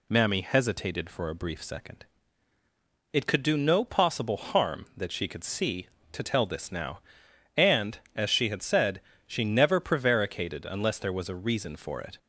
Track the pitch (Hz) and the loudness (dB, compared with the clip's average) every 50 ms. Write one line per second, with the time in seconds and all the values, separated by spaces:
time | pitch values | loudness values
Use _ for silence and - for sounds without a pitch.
0 | _ _ 107 117 113 107 101 95 90 - - 135 123 120 98 - - 95 82 85 | _ _ 4 4 4 4 2 0 -2 2 2 2 2 2 -4 -2 -4 -4 -4 -4
1 | 82 - - - 87 78 80 82 87 82 78 - - - - 73 _ - - - | -6 -6 -6 -6 -4 -4 -4 -4 -4 -6 -6 -6 -8 -10 -10 -10 _ -14 -18 -18
2 | - _ _ _ _ _ _ _ _ _ _ _ _ _ _ _ _ _ _ _ | -20 _ _ _ _ _ _ _ _ _ _ _ _ _ _ _ _ _ _ _
3 | _ _ - 143 131 - - 143 127 151 156 147 143 151 165 196 240 - - - | _ _ -2 -2 0 2 -2 0 2 2 2 2 4 4 4 4 2 0 2 2
4 | 185 170 - - 120 113 104 - - - - 190 120 82 73 - - - _ - | 2 2 2 -2 -2 -2 -2 -4 -4 0 2 2 2 2 -2 -8 -10 -16 _ -8
5 | 92 90 - - 101 92 - 98 - - - - 196 143 90 90 - _ _ _ | -8 -6 -4 -6 -6 -6 -6 -10 -10 -8 -4 -2 -2 -2 -2 -4 -8 _ _ _
6 | _ _ - - - - - 135 113 90 82 - - - 92 87 78 65 - - | _ _ -10 -10 -4 0 0 0 2 0 -4 -10 -8 -8 -8 -6 -6 -6 -8 -12
7 | _ - - - _ _ _ _ _ _ _ - 170 202 160 113 104 104 117 - | _ -20 -20 -20 _ _ _ _ _ _ _ 4 4 6 4 2 0 -4 -6 -10
8 | _ - _ - 110 104 - - 123 107 104 92 - - - 185 127 101 95 - | _ -10 _ -4 0 0 2 0 2 0 -2 -4 -2 2 2 4 4 2 0 -4
9 | _ - _ _ _ _ - - 113 107 107 120 143 151 185 180 - - 165 143 | _ -20 _ _ _ _ -2 -2 0 2 6 6 6 6 4 0 2 0 -2 2
10 | 123 123 120 110 101 - - - 90 85 76 73 - 80 92 101 104 110 104 - | 4 4 4 4 2 0 -2 -6 -6 -4 -6 -8 -8 -8 -6 0 0 0 0 0
11 | - 98 92 92 87 98 92 90 95 117 117 107 - 82 73 - - 76 71 62 | -4 -4 -2 -2 -4 -4 -8 -4 -2 -2 -2 -2 -2 -8 -12 -10 -8 -8 -8 -8
12 | - - - - _ | -8 -10 -14 -18 _